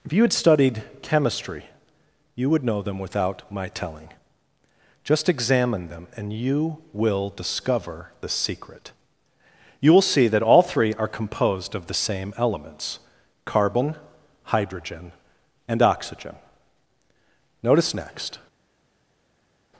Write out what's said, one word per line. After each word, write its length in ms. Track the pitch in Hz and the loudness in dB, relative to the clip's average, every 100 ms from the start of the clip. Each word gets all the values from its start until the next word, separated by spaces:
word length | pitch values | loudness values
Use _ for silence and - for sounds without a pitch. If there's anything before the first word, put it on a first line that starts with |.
If 80 | - | 0
you 120 | 180 | 2
had 100 | 233 | 2
studied 500 | - 170 151 135 107 - - | 4 4 6 4 0 -12 -18
chemistry 640 | - 151 131 - - 78 - _ _ _ _ _ _ | 0 2 2 -2 -10 -12 -14 _ _ _ _ _ _
you 140 | - 131 | -4 0
would 160 | 156 | 0
know 160 | 127 104 | 0 -2
them 160 | 101 98 | -4 -6
without 460 | 95 104 92 98 - | -4 0 -2 -2 -10
my 160 | 98 92 | -8 -8
telling. 400 | - 87 78 78 - _ _ _ _ _ _ _ _ | -6 -8 -10 -18 -20 _ _ _ _ _ _ _ _
Just 240 | - 151 - | 0 2 2
examine 640 | 143 113 131 123 101 85 | -2 2 2 2 -2 -6
them 180 | 82 87 | -12 -14
and 180 | - 104 | -10 -8
you 440 | 110 123 143 160 151 - | -4 -2 -2 -2 -6 -12
will 380 | 104 110 98 101 | 0 0 0 -4
discover 840 | 95 92 - - 123 90 80 82 _ | -6 -8 -6 -2 -2 -2 -12 -16 _
the 80 | 90 | -8
secret. 640 | - - 90 - - - _ _ _ _ _ _ _ - _ | -6 -6 -8 -12 -20 -20 _ _ _ _ _ _ _ -20 _
You 140 | 147 | 6
will 80 | 180 | 6
see 260 | 185 147 117 | 6 2 4
that 120 | 107 | 4
all 200 | 110 143 | 6 6
three 320 | 180 139 110 | 6 0 0
are 140 | 107 107 | 0 -4
composed 680 | - 107 - 117 95 - | -4 -8 0 0 0 -6
of 120 | 101 85 | -10 -6
the 60 | |
same 400 | 90 - 98 98 101 | -6 -4 -4 -6 -2
elements, 640 | 120 87 78 - - - _ _ _ _ | -2 -2 -10 -12 -12 -12 _ _ _ _
carbon, 500 | - 107 101 107 143 156 - _ _ _ | -2 0 2 0 -2 -6 -18 _ _ _
hydrogen, 680 | - 110 98 92 - 80 87 - _ _ _ _ - | -2 -2 -2 -8 -12 -14 -16 -20 _ _ _ _ -8
and 140 | 117 | 2
oxygen. 540 | 113 95 - - - - _ _ _ _ _ _ _ _ _ _ _ _ | 4 2 -6 -14 -16 -18 _ _ _ _ _ _ _ _ _ _ _ _
Notice 320 | 113 156 160 | 4 4 4
next 480 | 101 78 - - - _ _ _ _ _ _ _ _ _ _ _ _ _ | -6 -10 -14 -14 -14 _ _ _ _ _ _ _ _ _ _ _ _ _